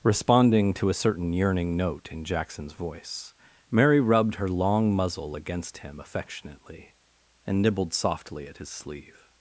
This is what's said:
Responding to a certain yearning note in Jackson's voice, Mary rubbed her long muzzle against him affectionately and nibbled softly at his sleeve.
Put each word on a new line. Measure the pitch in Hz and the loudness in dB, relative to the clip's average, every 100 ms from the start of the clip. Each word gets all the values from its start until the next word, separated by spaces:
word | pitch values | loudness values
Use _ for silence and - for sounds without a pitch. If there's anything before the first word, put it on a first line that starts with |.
Responding | 117 101 - 123 123 110 101 | 2 2 4 6 8 6 4
to | 92 98 | 2 0
a | |
certain | 90 113 85 87 | 2 0 0 -2
yearning | 90 98 90 87 87 | 0 2 2 0 0
note | 90 71 - | -2 -4 -10
in | 80 | -12
Jackson's | 80 85 80 - 73 | -4 -4 -4 -10 -14
voice, | - 85 76 - - - _ _ _ _ | -10 -10 -10 -14 -14 -16 _ _ _ _
Mary | 113 143 147 | 2 6 4
rubbed | 113 113 110 | 4 4 2
her | 95 95 | -2 -2
long | 90 92 107 110 | 0 2 4 2
muzzle | 98 92 - 76 | 2 -2 -4 -8
against | 76 80 90 - - | -8 -6 -8 -8 -14
him | 73 73 | -16 -16
affectionately | - 76 - - 78 69 - 80 - _ _ _ _ _ - | -10 -10 -10 -16 -16 -18 -20 -20 -20 _ _ _ _ _ -2
and | 98 | 2
nibbled | 107 95 87 | 2 0 -4
softly | - 95 80 - 78 71 | -2 -2 -2 -8 -12 -12
at | - | -14
his | 76 | -14
sleeve. | - - 73 - - _ _ | -14 -12 -14 -16 -20 _ _